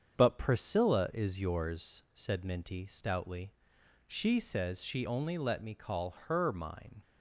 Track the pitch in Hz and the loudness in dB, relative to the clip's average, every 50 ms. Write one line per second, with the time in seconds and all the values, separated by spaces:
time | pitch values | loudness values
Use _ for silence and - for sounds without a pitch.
0 | _ _ _ - 123 120 - - - - 123 - - - - 208 240 220 139 98 | _ _ _ 8 8 8 8 2 2 2 2 2 2 2 4 4 6 6 6 4
1 | 90 - - 110 107 98 92 95 98 90 87 85 80 80 82 82 - - - - | 4 2 0 -2 -2 -2 -2 -2 0 0 0 0 0 -2 -2 -4 -6 -6 -8 -10
2 | _ _ _ - - - 104 90 90 95 90 90 85 - 92 90 92 98 - - | _ _ _ -10 -4 -2 -2 -2 -2 -4 -4 -4 -6 -6 -8 -8 -8 -8 -10 -6
3 | - - 92 92 - - 90 90 92 101 _ _ _ _ _ _ _ - _ _ | -2 -2 -2 -2 -2 -4 -8 -8 -8 -10 _ _ _ _ _ _ _ -20 _ _
4 | _ _ - - - 214 240 233 - - - 104 90 87 92 - - - - 131 | _ _ -4 0 2 2 2 2 0 0 0 0 0 0 -2 -4 -6 -4 -4 -2
5 | 123 - 120 127 147 160 175 170 143 123 107 - 107 110 107 _ - - 101 85 | -2 -2 -2 -2 -2 -2 -4 -2 -2 -2 -2 -2 -4 -10 -12 _ -6 -4 -4 -2
6 | 87 90 - - - - 160 175 180 156 104 87 80 78 - - - - - 107 | -4 -4 -8 -12 -6 -2 0 0 0 0 -2 -2 -6 -6 -8 -12 -16 -18 -18 -20
7 | - _ _ _ | -20 _ _ _